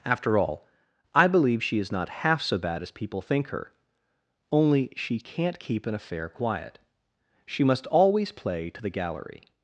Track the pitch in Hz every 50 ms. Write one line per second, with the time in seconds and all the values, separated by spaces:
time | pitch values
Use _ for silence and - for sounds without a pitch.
0 | _ 127 123 - - 117 107 104 92 78 76 - _ _ _ _ _ _ _ _
1 | _ _ - 147 175 185 185 180 147 123 117 110 - - 117 107 98 92 101 92
2 | 90 87 - - - 160 160 156 - - - 92 85 85 85 82 87 - _ -
3 | 110 101 104 95 - - 139 139 143 139 - - - - _ _ _ _ _ _
4 | _ _ _ _ _ _ _ _ _ _ 151 151 156 151 143 139 131 - - -
5 | - - 120 113 - - - - 165 180 170 - - - 120 107 - 117 107 104
6 | - - 87 82 80 85 _ - 120 113 104 82 73 - _ - _ _ _ _
7 | _ _ _ _ _ _ _ _ _ - - - 143 131 131 - - - - 165
8 | 190 196 202 214 208 - - - - 98 90 85 82 85 - - 113 101 85 98
9 | 90 85 80 76 50 50 50 - - _ _ _